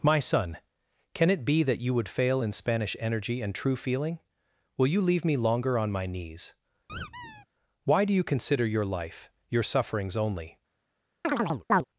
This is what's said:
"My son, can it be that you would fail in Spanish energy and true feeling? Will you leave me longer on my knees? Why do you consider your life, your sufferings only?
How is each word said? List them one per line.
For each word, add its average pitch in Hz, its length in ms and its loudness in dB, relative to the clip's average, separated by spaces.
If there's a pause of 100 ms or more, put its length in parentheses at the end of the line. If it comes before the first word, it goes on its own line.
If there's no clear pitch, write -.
"My 151 180 4
son, 95 380 0 (560)
can 165 160 4
it 170 160 0
be 151 180 4
that 127 160 2
you 123 140 0
would 117 160 2
fail 131 320 2
in 107 120 0
Spanish 113 460 0
energy 113 420 -2
and 101 120 -2
true 135 220 0
feeling? 143 440 -2 (580)
Will 135 100 4
you 180 140 2
leave 180 240 2
me 156 120 2
longer 120 420 2
on 107 140 0
my 95 140 -2
knees? 87 480 -8 (1300)
Why 170 200 2
do 202 80 0
you 190 100 2
consider 127 420 0
your 107 200 0
life, 87 440 -6 (200)
your 117 140 0
sufferings 104 540 -2
only? 98 400 -4 (1400)